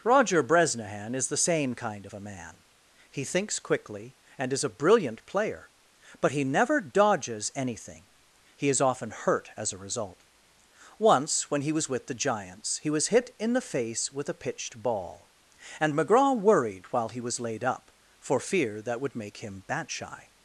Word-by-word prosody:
Roger 230 - +6
Bresnahan 115 - +2
is 130 -1 +1
the 145 - -4
same 150 -8 +3
kind 105 -4 -9
of 100 - -17
a 105 - -12
man. 90 -4 -15 0.5
He 140 - -6
thinks 185 +8 -1
quickly, 110 +5 -5 0.2
and 130 0 -3
is 135 - +1
a 145 - -1
brilliant 150 - +3
player, - - -3 0.5
but - - +3
he 145 0 0
never 240 - +3
dodges 150 - +2
anything. 125 -6 -7 0.5
He 145 - 0
is 135 - +4
often 130 -4 +1
hurt - - -1
as 110 -1 -2
a - - -13
result. 100 0 -7 0.8
Once, 160 - +4
when 145 -1 0
he 155 +3 -1
was 155 -2 -1
with 125 -2 -4
the 140 - -6
Giants, 100 -5 -3
he 150 - -1
was 155 -1 +2
hit 245 +5 +3
in 225 +3 0
the 255 - +2
face 115 - -3
with 145 +4 -7
a 170 - -4
pitched 120 -8 -8
ball, - - -5 0.5
and 155 -1 +2
McGraw 240 - +5
worried 115 - +3
while 120 -3 -1
he 125 +3 -10
was 120 0 -3
laid 115 0 -6
up, 130 - -2 0.3
for - - 0
fear 110 0 -1
that 120 0 -5
would 140 -4 -5
make 105 -3 -10
him 95 -4 -13
bat - - -5
shy. - - -9
130 Hz, 180 wpm, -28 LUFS, 110-160 Hz, 0.8 s, Roger